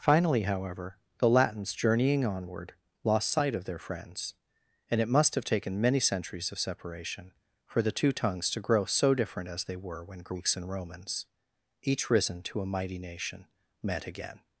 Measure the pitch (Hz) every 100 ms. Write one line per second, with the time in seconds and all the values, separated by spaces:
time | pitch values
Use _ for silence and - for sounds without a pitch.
0 | - 156 175 127 95 95 95 92 92 -
1 | _ _ 117 123 131 107 101 - 113 113
2 | 131 143 120 95 90 90 90 - _ _
3 | 113 107 - - 143 107 95 85 - 87
4 | 85 - - _ _ _ _ _ _ 113
5 | 110 135 156 - - - - 95 120 135
6 | - 95 87 87 - 85 - 87 87 85
7 | 85 - 92 _ _ _ _ 120 107 -
8 | 143 - 110 90 - 113 101 110 98 -
9 | 139 131 107 - 90 87 - 92 95 82
10 | 87 95 87 92 - 95 90 95 85 87
11 | 92 - - _ _ _ _ _ - 135
12 | - 113 - 90 - 104 95 95 92 92
13 | 90 85 - - - _ _ _ 101 85
14 | 78 90 80 - _ _